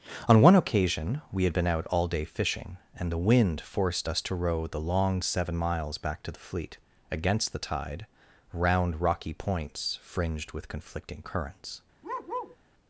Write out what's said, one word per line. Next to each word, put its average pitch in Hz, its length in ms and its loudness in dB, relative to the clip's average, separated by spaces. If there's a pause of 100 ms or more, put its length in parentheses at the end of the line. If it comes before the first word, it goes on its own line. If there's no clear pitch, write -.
(260)
On 113 140 10
one 175 140 10
occasion 98 640 2 (100)
we 95 120 0
had 87 100 2
been 87 140 2
out 80 200 0
all 87 200 0
day 80 180 -2
fishing, - 520 -6 (180)
and 85 160 -4
the 82 100 -2
wind 98 400 4
forced - 480 -2
us 80 140 -4
to - 140 -4
row 82 300 0
the 78 140 -6
long 92 420 0
seven 87 360 -2
miles 82 400 -4
back - 240 -6
to - 100 -8
the - 80 -14
fleet, - 380 -8 (340)
against 90 400 0
the - 80 -8
tide, 73 460 -6 (480)
round 87 480 2
rocky 85 320 0
points - 680 -4
fringed 80 520 -4
with - 160 -10
conflicting - 520 -10
currents. - 600 -8 (1080)